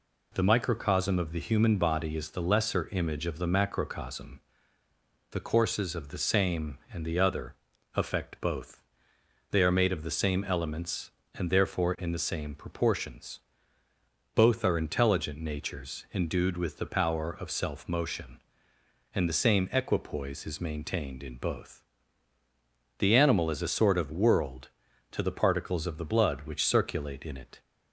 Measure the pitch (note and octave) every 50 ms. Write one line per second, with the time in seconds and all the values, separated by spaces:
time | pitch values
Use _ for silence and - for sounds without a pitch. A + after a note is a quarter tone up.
0 | _ _ _ _ _ _ - - F#2 G2 A2 B2 - - A#2 - - G#2+ G2 F#2
1 | F#2 G2 F#2 F2+ E2+ D#2 E2 F2 D#2+ - A2 G#2+ A2 A2 G#2+ F#2+ F2 E2 D#2+ D#2
2 | D#2 D#2 D#2 D#2 D#2 - - F2+ E2+ F2 G2+ A2 A2 - - F#2 E2 - - F#2
3 | E2+ D#2+ D2+ D2 D2+ E2+ D#2 D#2 F2+ E2+ F2+ G2 G2+ G2+ - - D#2 C#2+ - D#2+
4 | C2 - - - B1 B1 C2 - _ _ _ _ _ _ _ _ _ _ _ _
5 | _ _ _ _ _ _ - G2 - - - A#2 A2+ - - - G2+ F2 D#2+ E2+
6 | C#2+ C#2 D2 - - - - G#2 G2 F2+ F2 D#2+ D#2 D2+ C#2 - _ - - F2
7 | D#2+ E2 E2 F2 F#2+ F#2+ F2+ D2 B1 B1 - _ _ _ _ _ _ _ - -
8 | - - - E2+ D#2+ - - _ - F2 D#2 C2+ B1+ - - _ _ _ _ _
9 | _ _ _ _ _ _ _ _ _ _ - G2 F2+ F2+ F2+ F#2 F#2 F2+ F2+ D#2+
10 | D#2 D#2+ - - - G2 F#2 F#2+ F#2+ F2+ F#2 F2 E2 D#2 D2+ E2 E2+ - - -
11 | - - _ _ _ _ - - F#2+ E2+ F#2 F#2+ G2 - - - F2+ F2+ F2+ -
12 | F2+ E2+ E2+ E2 - - - D#2 D2+ D2 D2 - - - - - B2 A#2 G2 -
13 | - - A#1+ - - - - - _ _ _ _ _ _ _ _ _ _ _ _
14 | _ _ _ _ _ _ _ - A2 A#2+ A2+ - - F#2 E2+ E2 D#2+ D#2 - -
15 | A#2+ A2+ G2 E2+ - - D2 D2 D#2+ D#2 D2+ D2 - - - C#2 C2+ - - -
16 | - _ - G2 F2 D#2 F2+ F2+ F2+ F#2 F2 F2 F2 D#2+ - - F2 - - F#2+
17 | F2 E2 E2 D#2+ D#2 E2+ - - - E2 - - - D#2 D2 - - - E2+ E2+
18 | E2 D#2 - - - C2 B1+ - _ _ _ _ _ _ _ _ _ _ _ _
19 | _ _ _ G#2 F2+ E2 E2 - - A#2+ G#2 G2 F#2 F#2 - C3 B2+ - G#2 F2+
20 | - - - D2 C#2 C#2 C#2 - - D#2+ D#2 - F2 D#2+ D#2 D2+ D2 - - E2+
21 | D2 C#2 C2 C2 C#2 C2 B1 B1 - F2 C#2+ A#1+ - - - - _ _ _ _
22 | _ _ _ _ _ _ _ _ _ _ _ _ _ _ _ _ _ _ _ _
23 | G2+ G2 A2 B2+ D3 D3 A#2 F#2 E2 D#2+ D2+ D2+ F2 - - - A2+ G2+ F#2+ F#2
24 | D#2+ C#2+ D#2 F2 G#2 A#2 G#2 E2+ D2+ C2 B1+ C2 - - _ _ _ _ _ _
25 | _ _ - - F#2+ - - - - G2 F2+ F#2 - - F#2 E2+ D#2 E2+ D2+ D#2
26 | E2+ D2+ G#2+ A2+ A2 E2+ D2 C#2 D2 D#2 D2+ - - - - - - - - D#2
27 | D2 C#2+ C#2 C#2 - D#2+ C#2 C2+ - _ - - _ _ _ _ _ _